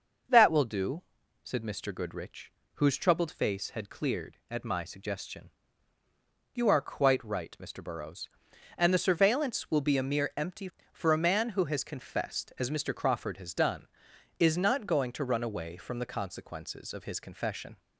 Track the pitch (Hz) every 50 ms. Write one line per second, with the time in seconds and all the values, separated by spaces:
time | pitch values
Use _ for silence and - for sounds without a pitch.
0 | _ _ _ _ _ _ 254 233 220 170 151 151 131 110 107 98 95 104 143 180
1 | _ _ _ _ _ _ _ _ _ - - 123 113 107 101 - - 104 90 -
2 | 90 85 85 87 87 - - - - - _ _ _ _ _ - 143 143 - -
3 | - 180 170 170 170 156 - - 131 110 98 98 - - - 113 104 - - -
4 | 151 139 110 90 82 92 - _ _ _ 117 120 - 117 95 87 85 - - 101
5 | - 104 101 - - - - 92 85 87 _ _ _ _ _ _ _ _ _ _
6 | _ _ _ _ _ _ _ _ _ _ _ 240 240 220 170 143 - - - -
7 | 143 135 135 127 - 107 104 92 85 - - _ 92 - - - 85 85 82 82
8 | 78 78 85 - - _ _ _ _ _ - - - - - - 175 175 185 175
9 | - - 175 165 202 202 233 285 311 254 - - - _ 156 151 139 147 139 135
10 | 131 135 143 147 143 139 _ - 151 185 - - 196 185 _ _ _ _ _ -
11 | - 160 156 156 165 175 190 208 233 240 180 190 175 135 151 139 - - 147 131
12 | - - - 101 - - - - - - - - 131 123 151 147 - - 123 -
13 | - 135 123 - - 107 90 - 90 87 - - 160 131 92 78 - _ _ _
14 | - - - - _ _ _ _ 170 160 156 170 185 202 254 277 214 190 175 143
15 | 131 123 - - 139 123 123 117 120 113 101 90 82 82 85 90 - - 123 120
16 | 120 - - 117 101 92 - - - - - 80 85 - - - - - - 101
17 | - 107 - - - - 90 - - 110 98 - - - 110 _ _ _ _